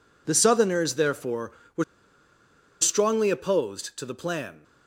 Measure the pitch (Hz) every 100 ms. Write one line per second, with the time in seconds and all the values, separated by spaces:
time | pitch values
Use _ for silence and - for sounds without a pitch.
0 | _ _ - 156 220 233 202 175 160 127
1 | 147 135 131 117 113 - - - 165 _
2 | _ _ _ _ _ _ _ _ - -
3 | 208 220 208 180 185 185 110 98 - -
4 | 123 123 170 170 107 80 73 _